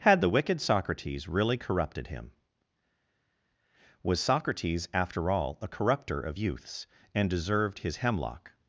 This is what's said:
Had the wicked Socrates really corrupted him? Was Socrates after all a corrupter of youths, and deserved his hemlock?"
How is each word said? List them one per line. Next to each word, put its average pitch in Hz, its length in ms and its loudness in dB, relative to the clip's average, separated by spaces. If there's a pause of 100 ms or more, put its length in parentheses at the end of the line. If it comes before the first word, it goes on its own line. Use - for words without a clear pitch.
Had 196 180 8
the 87 100 4
wicked 151 300 2
Socrates 80 680 -2
really 107 300 2
corrupted 80 500 -2
him? 58 240 -10 (1700)
Was 87 160 2
Socrates 87 720 0
after 90 400 0
all 76 300 -2
a 110 60 -8
corrupter 107 520 -2
of 78 200 -6
youths, 92 500 -6 (260)
and 101 160 2
deserved 98 520 0
his 78 160 -4
hemlock?" 78 580 -4 (140)